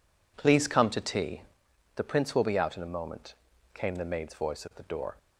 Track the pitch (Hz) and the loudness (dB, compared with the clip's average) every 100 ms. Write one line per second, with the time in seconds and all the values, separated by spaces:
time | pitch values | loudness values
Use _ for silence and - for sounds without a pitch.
0 | _ _ _ - 147 143 147 135 113 107 | _ _ _ 2 6 6 6 4 4 2
1 | - 107 76 - - _ _ _ _ - | -2 -2 -2 -8 -16 _ _ _ _ -8
2 | - 151 135 131 110 98 82 - 85 87 | -2 0 2 0 2 2 0 -4 -8 -6
3 | 82 78 - - _ _ _ - 101 90 | -8 -12 -16 -20 _ _ _ -6 -4 -4
4 | 85 85 80 - 78 73 - - - 80 | -4 -6 -6 -6 -6 -6 -12 -18 -10 -8
5 | 55 - _ | -8 -12 _